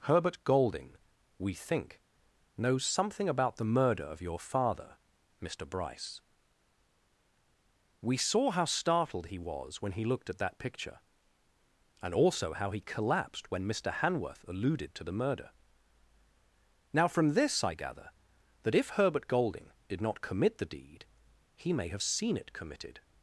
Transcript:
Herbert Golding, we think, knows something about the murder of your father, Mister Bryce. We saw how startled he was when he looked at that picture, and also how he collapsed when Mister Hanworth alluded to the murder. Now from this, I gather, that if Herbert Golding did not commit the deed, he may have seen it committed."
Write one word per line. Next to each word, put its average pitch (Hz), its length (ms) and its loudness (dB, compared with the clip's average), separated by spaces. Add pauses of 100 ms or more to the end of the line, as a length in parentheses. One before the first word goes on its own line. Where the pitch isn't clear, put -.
Herbert 170 380 4
Golding, 107 520 2 (420)
we 95 160 -2
think, - 460 -4 (580)
knows 131 260 2
something 196 460 0
about 131 280 0
the 113 80 -2
murder 113 380 4
of 76 180 -10
your 85 180 -6
father, - 540 -2 (460)
Mister - 240 -8
Bryce. 80 580 -8 (1800)
We 123 160 2
saw 254 320 2
how 175 160 2
startled 165 600 0
he 98 100 -8
was 76 420 -8
when 101 120 -2
he 110 120 -2
looked 120 280 -2
at 95 80 -8
that 95 180 -2
picture, - 440 -10 (1000)
and 90 140 -4
also 113 380 4
how 98 180 -2
he 104 100 -4
collapsed - 680 -2
when 95 160 -2
Mister 104 240 -2
Hanworth 135 560 -2
alluded 104 480 -2
to - 80 -10
the 82 80 -6
murder. 123 400 -4 (1400)
Now 165 140 6
from 160 280 4
this, 277 280 4
I 85 120 0
gather, - 340 -10 (540)
that - 100 2
if 240 160 4
Herbert 175 380 2
Golding 123 420 0 (180)
did 92 140 -4
not 110 200 0
commit 120 360 2
the 101 80 -2
deed, 71 400 -14 (500)
he - 180 -2
may 95 160 -2
have 101 140 -6
seen 208 360 0
it - 160 -10
committed." - 480 -12 (220)